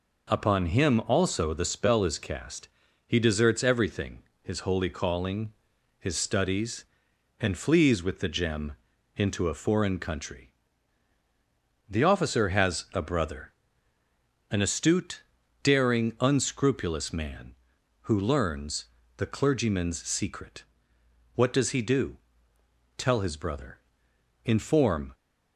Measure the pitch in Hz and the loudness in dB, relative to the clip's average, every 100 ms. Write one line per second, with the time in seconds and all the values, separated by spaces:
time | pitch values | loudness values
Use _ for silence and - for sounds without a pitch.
0 | _ _ - 107 107 98 87 104 151 113 | _ _ -2 0 2 2 2 2 4 2
1 | - 139 185 - 80 78 85 - 101 113 | 2 2 2 0 -2 -2 -4 0 2 2
2 | 90 76 - 71 - - - _ _ _ | 2 -2 -8 -10 -10 -16 -18 _ _ _
3 | _ 120 113 98 117 107 127 120 95 - | _ 2 2 4 4 4 0 2 0 -2
4 | 67 60 _ _ - 92 95 95 92 - | -10 -12 _ _ -10 -6 -2 0 -2 -2
5 | 92 87 92 101 110 _ _ _ _ _ | -2 -2 -4 -6 -8 _ _ _ _ _
6 | 98 85 - 101 92 98 117 - - _ | -6 -6 -2 -2 0 -2 -4 -10 -18 _
7 | _ _ _ _ 104 90 - 170 147 107 | _ _ _ _ -4 -2 2 4 6 4
8 | 87 - 90 78 85 76 73 71 _ _ | 0 -4 -6 -2 -4 -4 -8 -10 _ _
9 | _ - 101 - 87 - - 107 101 92 | _ -2 -2 0 -2 -2 0 2 0 -2
10 | - 78 - 65 - _ _ _ _ _ | -6 -8 -8 -16 -20 _ _ _ _ _
11 | _ _ _ _ _ _ _ _ _ 101 | _ _ _ _ _ _ _ _ _ 2
12 | 156 196 147 131 101 98 95 82 - 98 | 4 4 2 2 2 4 2 0 -4 -6
13 | 80 87 78 73 - _ _ _ _ _ | -2 -2 -2 -4 -16 _ _ _ _ _
14 | _ _ _ _ _ 101 98 - 156 180 | _ _ _ _ _ -2 0 0 2 2
15 | - - _ _ _ _ - 139 127 117 | -2 -16 _ _ _ _ 2 4 4 2
16 | 113 - 127 143 - - 139 127 90 78 | 0 0 2 2 0 0 0 2 -4 -4
17 | - 85 76 62 62 - _ _ _ _ | -4 -6 -6 -10 -16 -20 _ _ _ _
18 | - 104 101 143 92 71 73 - - _ | -2 0 2 0 0 -4 -8 -10 -12 _
19 | _ - 101 - 139 135 113 95 87 82 | _ -10 -8 0 0 0 0 0 -2 -4
20 | - - 101 - 95 - _ _ _ _ | -6 -6 -6 -8 -16 -18 _ _ _ _
21 | _ _ _ - 123 139 113 135 110 135 | _ _ _ 0 2 2 0 -2 0 0
22 | 80 - _ _ _ _ _ _ _ - | 0 -8 _ _ _ _ _ _ _ -4
23 | 131 123 95 78 87 73 - - _ _ | 0 0 0 -4 -6 -8 -12 -20 _ _
24 | _ _ _ _ - 110 - 156 123 78 | _ _ _ _ 0 0 2 4 4 0
25 | 67 - _ _ _ | -4 -14 _ _ _